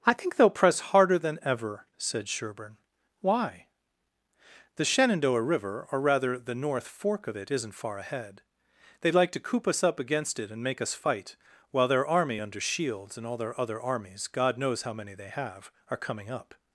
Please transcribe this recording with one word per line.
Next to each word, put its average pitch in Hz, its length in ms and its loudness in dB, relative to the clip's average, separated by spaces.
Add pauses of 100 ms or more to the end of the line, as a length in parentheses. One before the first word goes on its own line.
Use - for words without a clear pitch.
"I 240 100 6
think 349 240 -4
they'll 226 140 10
press 180 300 6
harder 185 380 6
than 156 240 -2
ever," 113 440 -4 (120)
said 107 320 -4
Sherburne. 107 480 -10 (420)
"Why?" 190 460 0 (1080)
"The 156 100 -2
Shenandoah 147 560 4
river, 113 500 -2
or 135 80 0
rather 131 400 2
the 120 140 -8
north 131 340 -4
fork 208 400 -4
of 107 100 -8
it, 98 140 -10
isn't 113 220 -4
far 104 260 -8
ahead. 101 440 -10 (580)
They'd 165 160 2
like 180 160 6
to - 80 -8
coop - 260 -2
us - 160 0
up 170 160 2
against 151 400 -2
it 107 140 -8
and 113 100 -10
make 131 180 -4
us - 140 -4
fight, 113 420 -4 (360)
while 127 160 2
their 135 180 4
army 151 340 0
under 104 220 -8
Shields 107 560 -4
and 117 100 -10
all 117 120 -6
their 113 200 -6
other 113 220 -4
armies 107 480 -6
God 127 300 0
knows 131 240 -2
how 117 100 -6
many 104 220 -12
they 98 160 -16
have 98 420 -10 (180)
are 131 60 -2
coming 107 340 -8
up." 123 240 -12 (200)